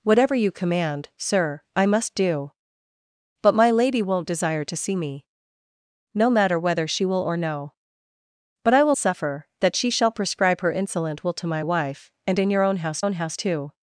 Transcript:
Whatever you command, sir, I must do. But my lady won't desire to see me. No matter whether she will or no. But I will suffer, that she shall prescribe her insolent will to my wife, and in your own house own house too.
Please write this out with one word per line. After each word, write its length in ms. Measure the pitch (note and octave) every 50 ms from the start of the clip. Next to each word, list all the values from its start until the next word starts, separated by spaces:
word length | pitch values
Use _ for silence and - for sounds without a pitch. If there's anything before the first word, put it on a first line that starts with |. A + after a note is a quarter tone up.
| _
Whatever 300 | G#3+ G#3+ A#3 C4 C4+ C#4+
you 180 | B3+ G#3+ F#3+
command, 580 | - - F#3 F3 F3 F3 E3+ D#3 D3 D3 C#3+ _ _
sir, 460 | _ - - G#3+ F#3+ E3+ D3+ C#3+ D3+ _ _ _
I 100 | F#3 G3
must 300 | G3+ G#3 A3 A3+ - _
do. 360 | - F#3+ F3+ D#3+ C#3+ C#3 C#3+ _ _ _ _ _ _ _ _ _ _ _ _ _ _ _ _ _ _ -
But 100 | G#3 -
my 160 | G#3+ A3+ A#3
lady 320 | A3+ A3+ A#3+ C4+ B3+ A#3+
won't 260 | G3+ F#3 F#3+ F3+ D#3+
desire 360 | - F3 D#3+ F#3 D#3+ D#3+ D#3 D3
to 100 | - F3
see 200 | - - - G3
me. 300 | F#3 E3 C#3+ C#3 C#3 _ _ _ _ _ _ _ _ _ _ _ _ _ _ _ _ _ _ _
No 160 | G#3 A3 B3+
matter 300 | B3 A3 G3+ F#3 F3+ E3
whether 280 | E3+ F3 E3+ E3+ D#3+
she 180 | D#3 - - G3
will 160 | F#3 F#3+ F#3
or 160 | - D3+ E3+
no. 360 | E3+ E3+ D#3+ D3+ D3 C#3+ C#3+ _ _ _ _ _ _ _ _ _ _ _ _ _ _ _ _ _ _ _
But 100 | A3+ A#3+
I 100 | C4+ D4
will 120 | D4+ C#4
suffer, 500 | - - G3 F#3 - E3 D3 C#3 D3 - _ _ _
that 160 | - F3+ -
she 140 | - - A#3+
shall 200 | - - A#3 A3+
prescribe 500 | A3+ - G3+ - - - G3 F#3 F3+ -
her 120 | F#3 E3+
insolent 500 | - F#3 G3 - - F3 D#3+ D#3 D3+ D3+
will 100 | - F3 E3+
to 120 | - -
my 160 | E3+ D#3+ D#3
wife, 500 | D3+ D#3 F3 E3+ D3 C3+ C#3 - - _ _ _ _
and 140 | - F#3 G3
in 120 | F#3+ G3+
your 120 | G3+ G3 G3
own 140 | G3 G3
house 240 | F3+ D#3+ D#3+ D#3 -
own 140 | - G3+ G3
house 240 | E3+ E3+ D#3+ -
too. 360 | - - G3+ E3+ D3+ C#3 D3 _ _ _